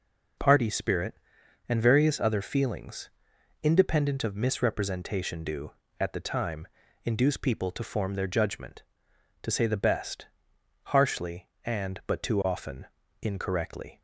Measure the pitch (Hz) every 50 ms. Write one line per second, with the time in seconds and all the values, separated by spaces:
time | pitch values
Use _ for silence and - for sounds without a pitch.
0 | _ _ _ _ _ _ _ _ - 135 139 139 123 107 - - - - 95 87
1 | 87 - - _ _ _ _ _ _ _ _ _ _ - 120 113 110 120 135 147
2 | 151 156 147 - - 110 110 101 98 - - 139 135 123 95 64 55 - - -
3 | - - _ _ _ _ _ _ _ _ _ _ - 151 165 170 185 - - 151
4 | 147 143 139 131 - 107 98 101 117 127 - - - 113 - - 101 98 95 90
5 | 87 - 107 95 92 - - 82 80 76 78 71 73 73 _ _ _ _ _ _
6 | 98 92 - 90 - - - 131 110 87 80 76 85 - _ _ _ _ _ _
7 | _ 120 113 104 123 143 139 - - 135 110 - 98 92 - - 110 - - 107
8 | 95 95 101 98 95 92 - 113 107 104 - - 65 - - - _ _ _ _
9 | _ _ _ _ _ _ _ _ - - - - 117 110 107 101 - - 90 -
10 | - - - - - _ _ _ _ _ _ _ _ _ _ _ _ - - 139
11 | 139 - - - 90 87 87 92 - _ _ _ _ 123 117 104 98 95 95 -
12 | _ - 95 85 - - 110 101 - 95 90 - - - 67 65 - - _ _
13 | _ _ _ _ - 110 98 92 - - 92 87 80 - - - - - - _